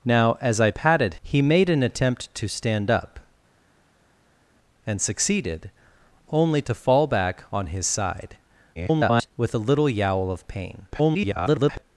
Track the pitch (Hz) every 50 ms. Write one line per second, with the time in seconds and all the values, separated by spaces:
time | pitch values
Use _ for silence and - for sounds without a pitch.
0 | _ 123 120 117 117 117 117 - - 123 110 104 113 107 - - - 156 165 160
1 | 127 95 - - - - - 143 139 143 156 180 190 180 165 143 127 110 - -
2 | 135 127 123 - - - _ - - 104 - - - 117 110 104 101 98 117 95
3 | - - _ - - _ _ _ _ _ _ _ _ _ _ _ _ _ _ _
4 | _ _ _ _ _ _ _ _ _ _ _ _ _ _ _ _ _ 113 107 98
5 | - - 104 - - - 202 202 131 92 82 80 - 98 _ _ _ _ _ _
6 | _ _ _ _ _ - 151 156 165 165 156 147 - - 120 - - - 127 139
7 | 156 147 127 101 92 90 92 - - - - 101 98 80 87 98 90 - - -
8 | 101 87 87 - - - - _ _ _ _ _ _ _ _ 80 87 107 160 156
9 | 127 107 117 117 - _ _ - 120 - - 117 107 113 143 143 151 143 113 104
10 | 101 98 95 95 95 92 92 - - - - 101 92 92 - - 101 _ - -
11 | 147 160 156 185 208 196 190 - - 127 151 120 135 147 - - _ _ _